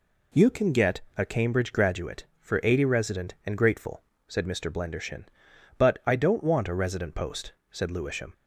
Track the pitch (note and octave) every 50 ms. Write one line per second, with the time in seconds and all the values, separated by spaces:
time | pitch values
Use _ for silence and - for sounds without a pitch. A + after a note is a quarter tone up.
0 | _ _ _ _ _ _ _ D3+ G3+ B3+ - - G#3+ F#3+ C3+ A#2+ G#2 F2+ F#2+ -
1 | - - _ - G2 _ - A#2 A2+ A#2+ A#2 B2+ A#2+ - - - G#2 F#2+ F2+ F#2
2 | E2+ - - - - _ _ _ _ - A2 - - A2 A#2+ C3+ C#3+ C3 B2+ A#2
3 | G#2+ - G2+ F#2 F2+ F#2+ - _ _ G2 G#2 G2+ A2+ A2+ G#2 - - - - -
4 | _ _ _ _ _ _ - G#2+ F2 F#2 F2+ - - E2 D#2+ E2+ F2 E2+ D#2+ D#2
5 | - - - - - - _ _ _ _ - - - _ - _ C3 B2+ B2 -
6 | _ B2+ B2+ B2 C#3 E3+ A3 - - D#3 E3 C#3 G2 F2+ F2+ F#2 F#2 F2+ F#2 F2+
7 | F2 D2+ - - F2+ C#2 - - - - _ _ _ _ - - F#2+ E2+ F2 F2
8 | D2+ C#2+ - - - - - _ _